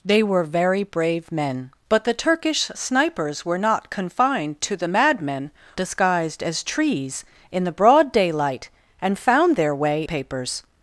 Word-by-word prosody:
They 210 Hz, +3 st, +4 dB
were 190 Hz, -4 st, +1 dB
very 180 Hz, +5 st, +1 dB
brave 165 Hz, -3 st, -3 dB
men. 135 Hz, -5 st, -4 dB, 0.2 s
But 220 Hz, 0 st, +3 dB
the 235 Hz, -, +2 dB
Turkish 315 Hz, +4 st, +1 dB
snipers 255 Hz, -, -1 dB
were 175 Hz, +1 st, -1 dB
not 220 Hz, +3 st, 0 dB
confined 185 Hz, -, -1 dB
to 205 Hz, -, -1 dB
the 175 Hz, -2 st, -4 dB
madmen 170 Hz, -, +1 dB, 0.3 s
disguised 180 Hz, -4 st, -1 dB
as 165 Hz, -2 st, -3 dB
trees 145 Hz, -, -2 dB, 0.3 s
in 185 Hz, 0 st, -2 dB
the 175 Hz, -, -2 dB
broad 245 Hz, -, +6 dB
daylight 155 Hz, -, 0 dB, 0.3 s
and 190 Hz, +1 st, -1 dB
found 295 Hz, +6 st, +4 dB
their 150 Hz, -2 st, +1 dB
way 150 Hz, +1 st, -1 dB
papers. 135 Hz, -4 st, -5 dB
180 Hz, 150 wpm, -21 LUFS, 150-230 Hz, 0.3 s, broad